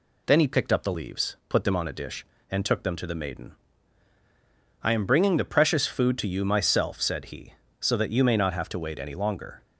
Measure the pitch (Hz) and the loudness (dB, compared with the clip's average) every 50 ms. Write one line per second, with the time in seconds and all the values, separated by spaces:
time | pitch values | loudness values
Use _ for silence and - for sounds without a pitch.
0 | _ _ _ _ _ - 139 160 160 135 - 135 - - 110 104 - 101 90 85 | _ _ _ _ _ 4 4 4 4 4 2 0 2 2 -2 0 0 -2 -2 -2
1 | 69 57 - - - - - _ _ _ - 113 101 101 95 90 85 78 67 - | -6 -8 -6 -6 -8 -8 -8 _ _ _ 0 2 2 2 0 0 -2 -4 -6 -6
2 | 71 67 - - - _ _ _ _ _ 98 98 98 - 113 - - 98 87 - | -8 -8 -8 -12 -14 _ _ _ _ _ -4 -4 0 0 -2 0 0 -4 -4 -4
3 | - 85 85 80 76 71 64 - 60 57 - _ _ _ _ _ _ _ _ _ | -6 -6 -6 -4 -6 -6 -8 -10 -14 -16 -18 _ _ _ _ _ _ _ _ _
4 | _ _ _ _ _ _ _ _ _ _ _ _ _ _ _ _ - 117 117 110 | _ _ _ _ _ _ _ _ _ _ _ _ _ _ _ _ -2 0 0 0
5 | 101 92 127 160 190 202 185 139 101 - - 151 151 - - 143 - - - - | 2 4 4 4 6 4 4 2 0 2 4 4 4 4 2 0 -2 -2 0 0
6 | 123 127 123 123 - 98 90 95 98 98 104 104 101 - - 107 82 82 87 - | 2 2 2 0 -2 -2 -2 0 0 2 0 2 2 2 2 0 0 -2 -4 -6
7 | - - 87 76 - - - - - - - _ _ _ _ _ - - 123 104 | -4 -4 -4 -4 -6 -10 -14 -14 -16 -18 -20 _ _ _ _ _ -2 -2 0 0
8 | 107 - 110 127 131 123 117 104 98 92 82 90 82 - - 90 80 80 78 65 | 0 0 2 2 2 4 4 4 2 2 0 -2 -6 -4 -6 -6 -4 -6 -6 -6
9 | 67 73 71 85 101 107 101 - - - - - _ _ _ | -8 -8 -4 -2 -2 -2 -2 -4 -8 -14 -16 -20 _ _ _